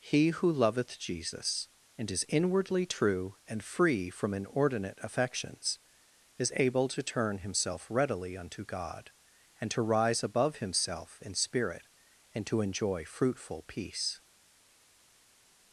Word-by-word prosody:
He 150 +1 +6
who 170 +2 +3
loveth 125 -3 +2
Jesus, 85 -1 -2 0.3
and 110 - -5
is 95 -3 +1
inwardly 180 +3 +3
true 95 - +1
and 110 -3 -6
free 115 - +3
from 100 +3 -2
inordinate 100 +1 0
affections, 125 +3 -1 0.6
is 125 -1 +2
able 130 -1 +4
to 140 +2 -3
turn 110 -6 0
himself 95 -2 0
readily 110 -8 0
unto 90 -2 -10
God, - - -8 0.5
and 110 - -2
to 120 - +1
rise 115 +1 +4
above 120 +8 +2
himself 95 -8 -1
in - - -11
spirit, - - +1 0.5
and - - -5
to 115 - +2
enjoy 95 -4 -1
fruitful 130 -3 -2
peace. - - -3
115 Hz, 125 wpm, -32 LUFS, 95-140 Hz, 0.6 s, He